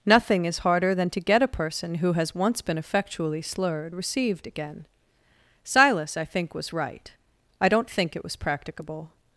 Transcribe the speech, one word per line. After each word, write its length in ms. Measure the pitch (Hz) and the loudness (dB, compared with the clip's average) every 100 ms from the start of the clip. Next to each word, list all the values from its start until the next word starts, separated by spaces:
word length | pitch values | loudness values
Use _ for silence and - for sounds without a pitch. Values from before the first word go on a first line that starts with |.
Nothing 400 | 202 226 - 196 | 6 4 6 2
is 140 | 170 170 | 2 0
harder 360 | 185 175 185 | 2 2 2
than 140 | 185 180 | 2 0
to 80 | 190 | -2
get 240 | 175 220 | 2 4
a 40 | 262 | 4
person 480 | - 160 - 170 | -2 -6 -6 -6
who 180 | 170 180 | -2 0
has 200 | 170 165 | 0 -2
once 280 | 170 196 240 | 0 0 0
been 160 | - 160 | -4 -4
effectually 640 | - 202 - - 160 156 | 0 -2 -2 -6 -4 -4
slurred, 540 | 160 - 185 156 160 | -6 -4 -2 -2 -6
received 540 | 175 180 269 247 175 - | -8 -4 -2 0 -2 -8
again. 400 | - 147 165 156 _ _ _ _ _ _ _ | -10 -10 -12 -18 _ _ _ _ _ _ _
Silas, 540 | - 262 277 190 151 - | 2 6 6 6 -2 -6
I 80 | |
think, 300 | 160 185 170 | -2 -2 -2
was 180 | 160 - | -6 -6
right. 400 | 165 135 - - _ _ _ _ _ | -4 -4 -8 -20 _ _ _ _ _
I 80 | 190 | 4
don't 220 | 214 240 | 4 2
think 260 | - 170 165 | -2 -2 -4
it 80 | |
was 120 | 165 - | -10 -6
practicable. 760 | - 143 - - 156 156 160 _ _ | -4 -4 -6 -12 -12 -12 -14 _ _